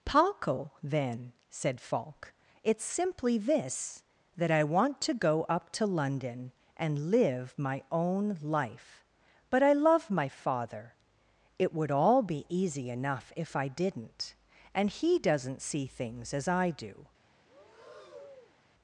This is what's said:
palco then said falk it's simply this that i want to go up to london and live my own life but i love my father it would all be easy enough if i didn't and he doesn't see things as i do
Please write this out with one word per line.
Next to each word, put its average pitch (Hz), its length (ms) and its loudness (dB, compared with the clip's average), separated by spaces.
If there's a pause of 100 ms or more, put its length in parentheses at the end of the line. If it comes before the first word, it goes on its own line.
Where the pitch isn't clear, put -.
palco 170 680 2 (100)
then 127 520 -2 (140)
said 131 320 -4
falk - 540 -8 (300)
it's 226 200 0
simply 339 540 0
this 214 680 -2 (320)
that 165 140 0
i 156 140 4
want 190 380 2
to 311 120 -2
go 160 300 2
up - 300 -2
to 226 120 0
london 135 680 -2 (240)
and 151 340 -2
live 131 460 2
my 135 340 -4
own 185 500 0
life 147 640 -4 (460)
but 262 120 4
i 285 120 8
love 320 360 4
my 151 200 0
father 120 680 -4 (600)
it 185 160 0
would 156 180 -2
all 196 300 6
be 165 260 -4
easy 151 420 -2
enough 127 460 -4
if 160 220 -6
i 139 100 0
didn't 135 680 -6 (380)
and 196 160 0
he 339 300 0
doesn't 135 420 0
see 139 240 -4
things 120 480 -10
as 143 140 -4
i 180 220 2
do 117 380 -12 (1800)